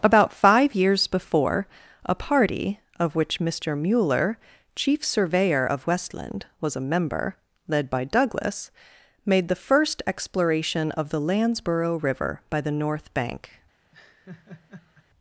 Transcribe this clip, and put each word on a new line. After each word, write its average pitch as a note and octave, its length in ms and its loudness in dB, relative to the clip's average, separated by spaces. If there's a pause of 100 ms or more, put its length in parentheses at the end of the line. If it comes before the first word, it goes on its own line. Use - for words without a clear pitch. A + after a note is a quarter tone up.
About G#3 300 4
five G#3 400 4
years F#3+ 320 2
before, E3 600 0 (380)
a F#3 100 0
party, G3+ 640 0 (200)
of E3+ 140 0
which D#3+ 260 -2
Mister D#3+ 360 -4
Mueller, F3 640 0 (360)
chief - 300 -2
surveyor F3 640 0
of - 220 -4
Westland, - 580 -6 (160)
was D3+ 160 -4
a C3 100 -4
member, E3+ 480 -2 (320)
led D3 240 0
by B2+ 140 0
Douglas, - 680 -2 (540)
made F#3+ 240 2
the F#3 80 0
first D4 500 0
exploration D#3+ 840 -2
of D3+ 160 -4
the D#3 120 -2
Landsborough E3+ 800 0
River C3 480 -2
by D3+ 120 -2
the D3 100 -4
north D3+ 420 -4
bank. - 480 -8 (1600)